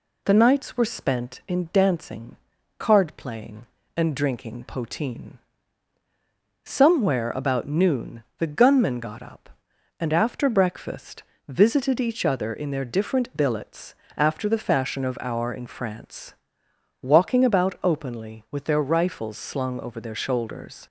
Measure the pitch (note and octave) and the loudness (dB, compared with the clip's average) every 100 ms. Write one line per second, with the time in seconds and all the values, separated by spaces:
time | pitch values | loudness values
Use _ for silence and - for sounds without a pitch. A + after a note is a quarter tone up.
0 | _ _ - G#3 A#3+ C#4 - - A#3 - | _ _ 2 6 6 4 0 -2 -2 -2
1 | - B2+ B2 - - F3+ E3 G3 G3 E3+ | -2 -2 -4 -12 -4 -4 0 2 4 0
2 | - - A#2 - _ _ _ _ - G#3 | -6 -12 -14 -18 _ _ _ _ 4 4
3 | E3+ - C3 A2+ G#2+ G#2+ A2+ _ _ - | 4 -6 -10 -10 -10 -16 -18 _ _ -2
4 | E3 C#3 C#3+ A#2+ A2+ A#2 B2 C#3 A#2 - | -2 0 -2 -2 -8 -10 -8 -8 -6 -6
5 | C#3+ A#2 A2+ - _ _ _ _ _ _ | -6 -6 -12 -18 _ _ _ _ _ _
6 | _ _ _ _ _ _ - - C#4+ E4+ | _ _ _ _ _ _ -16 4 6 6
7 | G3+ B2+ A#2 - C3+ B2+ - D3+ F#3 C3 | 2 0 0 -2 0 -2 -2 2 2 2
8 | A#2 A#2 - _ D#3+ D3 B3+ C#4 E3+ B2 | -4 -12 -18 _ -6 4 6 6 2 -2
9 | A#2 G2 - - - - _ _ _ _ | -8 -12 -16 -18 -20 -20 _ _ _ _
10 | D#3+ D#3+ A3+ - C#4 G#3 F#3 - - - | 0 2 0 0 2 4 2 -2 -10 -10
11 | - - _ _ - C3 A3 C#4 C4+ B3+ | -12 -20 _ _ -10 4 4 4 0 0
12 | A#3 - E3 C3+ A2 A2+ C#3+ C#3 B2+ F3 | -2 0 -2 0 -4 -4 -4 -4 -2 -2
13 | G#3 C4 A#3+ - C#3 G#2+ - - - _ | 0 -2 -2 0 0 0 -6 -16 -20 _
14 | _ - D3+ - G#3 A3 - C#3+ C3 - | _ 0 0 0 -2 -2 2 0 0 -4
15 | C3 B2 B2+ A#2 A#2+ A#2 A#2+ - A#2 G#2+ | -4 -4 -4 -2 -4 -6 -10 -8 -8 -8
16 | C3+ - - _ _ _ _ _ _ _ | -14 -18 -18 _ _ _ _ _ _ _
17 | B2+ D#3 F#3 B3+ B3+ F#3+ F#3 - F#3 D#3 | 4 4 6 2 4 4 2 0 -2 -2
18 | C3 A#2+ A2 A2 _ C#3+ - D3+ C3+ E3 | -4 -8 -10 -14 _ -8 -2 -2 2 0
19 | F3 - A2 G#2 - C#3+ C3 B2 A#2 A2+ | 0 -4 -8 -8 -8 -4 -4 -4 -8 -8
20 | A2 A2 - B2 A2+ G#2+ A2 - - | -8 -8 -2 -2 -2 -8 -12 -16 -20